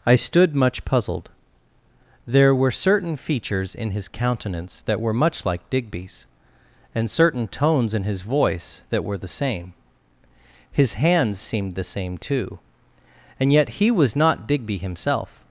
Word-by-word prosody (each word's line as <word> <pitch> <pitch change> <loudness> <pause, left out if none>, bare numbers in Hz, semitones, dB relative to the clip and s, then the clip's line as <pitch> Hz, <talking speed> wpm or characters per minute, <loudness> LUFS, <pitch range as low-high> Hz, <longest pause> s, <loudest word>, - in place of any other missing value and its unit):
I 120 - +7
stood 170 +5 +4
much 130 -2 +1
puzzled. 125 -5 -2 1.0
There 135 +2 +6
were 130 0 +2
certain 190 - +1
features 105 - -3
in 110 -2 -5
his 100 0 -4
countenance 105 -8 -4
that 110 0 0
were 115 -1 -1
much 155 +8 0
like 85 -2 -3
Digby's, 105 -8 -5 0.7
and 115 0 -1
certain 160 -9 +3
tones 135 -2 +1
in 110 -3 -1
his 100 -2 -4
voice 110 -6 -1
that - - -1
were 100 -1 -4
the 95 - -10
same. 90 -6 -2 1.0
His 135 -5 +3
hands 135 - +2
seemed 100 -4 -3
the 95 - -4
same, 90 0 -4
too, 135 +6 -4 0.8
and 135 +1 +3
yet 150 0 +5
he 210 +4 +2
was 150 - +3
not 160 +2 +2
Digby 115 -8 -1
himself. 90 -2 -3
120 Hz, 150 wpm, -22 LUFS, 100-145 Hz, 1.0 s, I